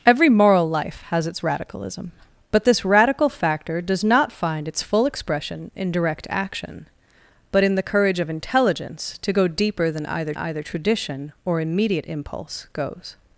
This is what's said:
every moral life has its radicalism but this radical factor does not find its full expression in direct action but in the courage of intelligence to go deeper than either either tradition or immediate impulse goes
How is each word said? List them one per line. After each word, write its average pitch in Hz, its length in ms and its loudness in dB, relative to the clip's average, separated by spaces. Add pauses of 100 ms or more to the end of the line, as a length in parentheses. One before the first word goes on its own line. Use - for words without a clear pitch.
every 262 240 6
moral 202 380 6
life 160 420 -4
has 165 180 -2
its 170 160 -8
radicalism - 680 -6 (400)
but 214 140 2
this 240 180 4
radical 233 460 4
factor 160 520 -2
does 185 220 -2
not 226 280 2
find 156 360 -4
its - 140 -6
full 220 240 0
expression 160 720 -6
in 185 160 -4
direct 165 380 -2
action - 580 -8 (640)
but 196 120 4
in 196 120 2
the 190 80 -2
courage 196 360 2
of 160 100 -2
intelligence 160 920 -2
to 196 120 -4
go 185 140 4
deeper 175 440 0
than 151 140 -6
either 156 280 -6
either 156 280 -6
tradition 151 720 -4 (120)
or 165 160 0
immediate 175 460 0
impulse - 680 -10
goes - 440 -8 (200)